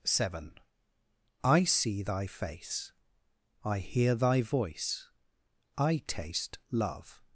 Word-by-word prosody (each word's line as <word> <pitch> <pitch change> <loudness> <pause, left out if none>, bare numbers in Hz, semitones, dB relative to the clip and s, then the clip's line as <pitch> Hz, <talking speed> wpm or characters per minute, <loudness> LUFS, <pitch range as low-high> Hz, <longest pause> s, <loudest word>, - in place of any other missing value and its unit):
Seven, - - 0 0.9
I 170 +3 +7
see 110 - +4
Thy 100 -1 -3
face, 95 - -6 0.7
I 105 -1 -1
hear 120 +6 +2
Thy 125 +2 +4
voice, 115 - -2 0.7
I 155 +2 +2
taste 85 +1 -4
love. - - -3
115 Hz, 100 wpm, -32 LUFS, 95-130 Hz, 0.9 s, I